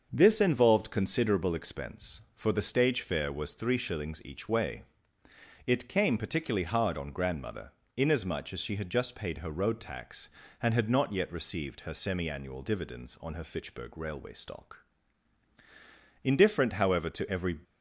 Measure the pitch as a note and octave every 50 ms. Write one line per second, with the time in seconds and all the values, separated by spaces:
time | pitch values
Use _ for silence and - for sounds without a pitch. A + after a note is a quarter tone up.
0 | _ _ A#2+ A#2+ E3+ A3 G#3+ - G#3 F3+ C#3+ A#2 B2 A2+ A2 G#2 - - - A2
1 | G2 F#2+ - B2+ A#2+ G#2+ G2+ F2+ E2 F2+ E2 E2 - - - C#2+ C2+ A1+ - -
2 | - - - - - _ _ - - A2 F#2+ G#2 G2 - - B2 B2 B2+ B2+ -
3 | - - F2+ D#2 D2 C#2+ C#2+ D2 D2+ D2 - - A2 A#2+ B2+ B2 - - F2 D2+
4 | D2 D#2 D#2 - - - C#2 - - - A2 A2+ G2+ C#2 A1 - - _ _ _
5 | _ _ _ _ _ - - - - - - - - - B2+ B2 - - - G3
6 | G#3 F3 A#2+ G2+ A2+ - - E3 D#3+ - A#2 F#2+ F2 D#2+ A2+ A#2 A#2 F#2+ D#2+ D2+
7 | C#2+ C#2+ C#2 - F2+ F2+ E2+ D2 B1+ A#1 A1 G#1+ G#1 - _ _ _ _ _ -
8 | C3+ D#3 D#3 B2 F#2+ F#2 D#2 C#2+ - - - F2 - - G2+ G2 G2+ F2 - A#2+
9 | B2 - - - A2 F2+ D#2+ C#2 D#2 E2 D2+ D#2+ G2 A2 A2+ A2+ - - C2+ B1
10 | A#1+ _ - - - - _ - - - - _ - A#2+ A2 A#2+ G#2+ G#2+ A#2+ C3+
11 | C#3 - G#2 F#2 F2 - E2+ E2 - - - E2+ D2 C2+ - - - D#2 C#2+ -
12 | - G2+ F#2 F2+ E2+ D#2+ C#2+ C#2 C2+ C2+ C2 C2+ C#2 - G#2+ F#2 E2+ - B1 A#1+
13 | B1 B1 - - - D#2+ D#2 E2 D#2+ - - - - - _ B1 A#1+ A#1 - D#2
14 | D#2+ D#2 D2+ C#2 - - - - - - G1+ G1+ - _ - - _ _ _ _
15 | _ _ _ _ _ _ _ _ _ _ _ - - - - - - - - -
16 | _ _ _ _ - C3 C#3 C#3 F#3+ G#3+ - - C3 A2+ F#2 F#2+ G2+ F#2+ F#2 F2
17 | D#2 E2 - - - - G2 F2+ F2 F#2 E2+ D#2 - _ _ _